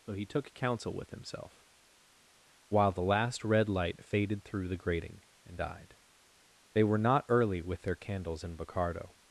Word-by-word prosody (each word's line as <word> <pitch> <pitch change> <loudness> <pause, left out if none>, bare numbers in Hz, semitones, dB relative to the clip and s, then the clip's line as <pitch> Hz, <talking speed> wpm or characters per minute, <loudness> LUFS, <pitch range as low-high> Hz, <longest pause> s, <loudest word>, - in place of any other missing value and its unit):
So 110 - -7
he 100 +1 -5
took 145 +8 -4
counsel 125 -3 -2
with - - -10
himself - - -13 1.1
while 100 -1 +6
the 90 - -4
last 105 +6 +2
red 110 0 +5
light 90 -4 -1
faded 105 0 -1
through 95 -3 -5
the 95 - -3
grating 85 -1 -4 0.2
and - - -18
died. - - -8 0.8
They 110 - +6
were 105 0 +4
not 130 +6 +5
early 115 -7 +4
with 90 +1 -7
their 90 -2 -1
candles 90 -4 -7
in 85 -1 -9
Bocardo. 85 +1 -4
100 Hz, 170 wpm, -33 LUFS, 90-110 Hz, 1.1 s, while